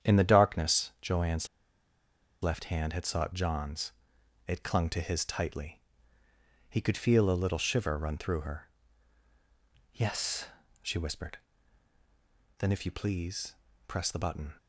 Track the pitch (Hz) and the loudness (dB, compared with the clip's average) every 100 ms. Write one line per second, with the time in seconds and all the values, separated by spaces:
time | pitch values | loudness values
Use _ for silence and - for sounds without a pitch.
0 | - 101 95 104 104 - 80 - - _ | 6 6 8 8 8 2 0 0 -2 _
1 | - 90 85 82 - _ _ _ _ _ | -2 0 0 -2 -4 _ _ _ _ _
2 | _ _ _ _ 87 - - 85 78 85 | _ _ _ _ -2 -2 -4 -2 -2 -4
3 | - 85 80 90 87 80 73 73 - _ | -4 -2 -2 -2 -2 -2 -4 -8 -10 _
4 | _ _ _ _ - 87 - 95 82 85 | _ _ _ _ -6 -6 0 0 2 -2
5 | - 85 - - 82 - 73 - _ _ | -2 -2 -2 -4 -4 -4 -10 -12 _ _
6 | _ _ _ _ _ _ _ 107 - - | _ _ _ _ _ _ _ -2 0 0
7 | - 117 101 90 92 82 - 98 82 76 | 4 6 6 2 0 0 0 -2 -2 -2
8 | 78 76 - 82 73 73 - _ _ _ | -4 -4 -2 -2 -4 -10 -12 _ _ _
9 | _ _ _ _ _ _ _ _ _ - | _ _ _ _ _ _ _ _ _ -4
10 | 107 - - - - - _ _ - 87 | -2 -2 -4 -6 -8 -18 _ _ -6 -4
11 | 80 - - - _ _ _ _ _ _ | -4 -6 -10 -12 _ _ _ _ _ _
12 | _ _ _ _ _ _ 98 101 90 - | _ _ _ _ _ _ 0 0 -2 -4
13 | 104 92 85 95 - - _ _ - 90 | -4 -2 -4 -8 -10 -14 _ _ -8 -4
14 | - - 87 78 73 - | -4 -2 -4 -4 -10 -12